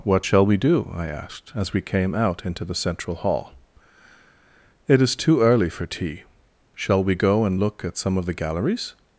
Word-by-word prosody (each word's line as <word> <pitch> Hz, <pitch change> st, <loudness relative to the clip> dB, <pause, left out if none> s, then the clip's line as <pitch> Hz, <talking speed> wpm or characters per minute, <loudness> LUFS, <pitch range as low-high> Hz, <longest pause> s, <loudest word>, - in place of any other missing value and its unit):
"What 95 Hz, -2 st, +2 dB
shall 100 Hz, 0 st, +5 dB
we 105 Hz, 0 st, +4 dB
do?" 150 Hz, -, +2 dB
I 85 Hz, -1 st, -6 dB
asked, 75 Hz, -2 st, -11 dB
as -, -, -4 dB
we -, -, 0 dB
came 95 Hz, -1 st, -1 dB
out 110 Hz, -5 st, -1 dB
into 90 Hz, -2 st, -6 dB
the -, -, -7 dB
central -, -, -4 dB
hall. -, -, -3 dB, 1.3 s
"It 135 Hz, -1 st, +6 dB
is 125 Hz, -1 st, +4 dB
too 160 Hz, +4 st, +3 dB
early 115 Hz, -7 st, +5 dB
for -, -, -8 dB
tea. -, -, -7 dB, 0.5 s
Shall 95 Hz, -1 st, +1 dB
we 95 Hz, 0 st, +1 dB
go 105 Hz, +4 st, +3 dB
and 95 Hz, -1 st, 0 dB
look 105 Hz, -1 st, -2 dB
at 90 Hz, -, -7 dB
some 95 Hz, -1 st, -1 dB
of 90 Hz, -, -2 dB
the 90 Hz, -1 st, -4 dB
galleries?" 85 Hz, -, -3 dB
95 Hz, 195 wpm, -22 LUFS, 90-115 Hz, 1.3 s, It